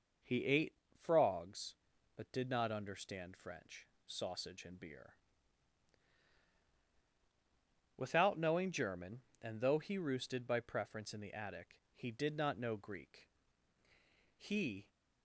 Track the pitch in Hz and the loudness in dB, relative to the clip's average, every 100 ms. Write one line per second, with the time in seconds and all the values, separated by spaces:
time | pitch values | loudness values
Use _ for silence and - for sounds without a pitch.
0 | _ _ - 123 113 143 - _ _ - | _ _ -2 0 4 4 2 _ _ -12
1 | - 165 117 90 87 - - - _ _ | 6 8 8 4 -6 -10 -12 -12 _ _
2 | _ - 113 127 127 123 113 107 101 95 | _ -12 -4 -2 0 2 2 0 -4 -8
3 | - 95 90 92 92 82 - - - _ | -6 -6 -8 -10 -12 -12 -14 -18 -18 _
4 | - - 101 90 - 90 87 90 85 67 | -10 -4 -4 -4 -8 -10 -12 -10 -10 -12
5 | - - _ _ _ _ _ _ _ _ | -16 -20 _ _ _ _ _ _ _ _
6 | _ _ _ _ _ _ _ _ _ _ | _ _ _ _ _ _ _ _ _ _
7 | _ _ _ _ _ _ _ _ _ - | _ _ _ _ _ _ _ _ _ -8
8 | 131 165 196 160 160 170 190 156 110 90 | 2 6 6 4 2 2 0 0 0 0
9 | 90 120 _ _ 113 110 127 156 156 196 | -8 -10 _ _ -10 2 4 4 2 -2
10 | 156 127 - 127 120 120 - 120 104 110 | 0 0 -2 -4 0 0 0 -4 -2 -6
11 | 104 107 101 - 104 87 - - _ - | -8 -8 -8 -6 -6 -8 -12 -20 _ -8
12 | 123 110 147 151 147 107 120 107 101 95 | -8 -2 -2 2 0 2 -2 -2 -4 -10
13 | 67 - - _ _ _ _ _ _ - | -10 -20 -20 _ _ _ _ _ _ -20
14 | _ _ _ _ - 208 156 98 - _ | _ _ _ _ -2 0 0 -4 -10 _
15 | _ _ | _ _